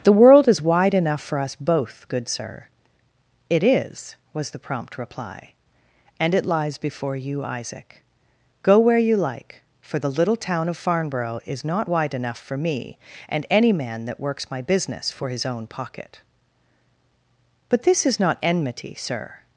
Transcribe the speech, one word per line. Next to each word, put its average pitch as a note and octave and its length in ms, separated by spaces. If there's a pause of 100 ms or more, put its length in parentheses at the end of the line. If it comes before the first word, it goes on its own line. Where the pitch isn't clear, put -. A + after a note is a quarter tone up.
"The G#3 100
world C4 340
is F#3 160
wide F3+ 320
enough D#3 260
for - 160
us C#3 160
both, C#3+ 560
good A#2+ 220
sir" - 380 (800)
"It E3 120
is!" - 540 (160)
was D3+ 200
the C3+ 80
prompt - 380
reply. A2+ 540 (680)
"And E3+ 160
it F#3+ 120
lies D3+ 320
before C#3 400
you, C#3 260
Isaac. - 580 (600)
Go G3+ 180
where A#3 180
you A3+ 200
like, - 440 (200)
for - 180
the C#3+ 100
little E3+ 280
town E3+ 320
of E3 80
Farnborough C3+ 680
is C#3 220
not F3+ 240
wide D#3+ 260
enough B2 240
for - 200
me C#3+ 420 (280)
and D3+ 220
any A3 220
man A#2 340
that B2 140
works C#3+ 320
my C3 100
business D#3+ 480
for C3+ 200
his B2 160
own A#2 200
pocket" - 560 (1500)
"But A#3 120
this F4+ 240
is A#3+ 140
not F3 240
enmity, C#3+ 500
sir." - 460 (160)